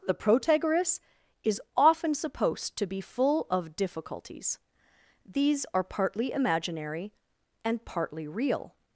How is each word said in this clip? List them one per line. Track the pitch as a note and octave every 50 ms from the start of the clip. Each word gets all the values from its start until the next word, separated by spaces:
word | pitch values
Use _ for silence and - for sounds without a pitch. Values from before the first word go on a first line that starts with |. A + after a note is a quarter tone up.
| -
The | - F#3
Protagoras | - - G#3 G#3+ C4 - - D4+ D#4 E4 D#4 D#4 E4+ F4+ - - - _ _ _ _ _ _ _ _ _
is | A3+ G3+ - - _ _
often | - C#4 D#4 E4 - - D#4 D4
supposed | - - C#4+ - - A3+ E3+ - - - - _
to | - G#3
be | E3+ F#3+ F#3+
full | F#3 - - - B3+ C#4 D4+ D#4+ - -
of | - F#3 E3+ D#3+ D#3
difficulties. | - G3 F3+ - D#3+ - - C3 - _ - - - - - - _ _ _ _ _ _ _ _ _ _ _ _ _ _
These | - F3+ C#4 C#4+ D4 D4+ C#4 - - -
are | F#3 F#3
partly | _ - - F#3+ - - G3+ A#3+ C4+
imaginary | - C#4 C4+ G3 E3 E3+ E3 F3+ E3 D#3+ D3+ D3+ D#3 E3 F#3+ G#3+ _ _ _ _ _ _ _ _ _ _ -
and | A3+ A3+ A3+ _
partly | - - F3 E3 - - D#3+ D#3
real. | D3 D#3 G#3 C4+ C#4+ F3+ G#2+ - - _ _ _ _ _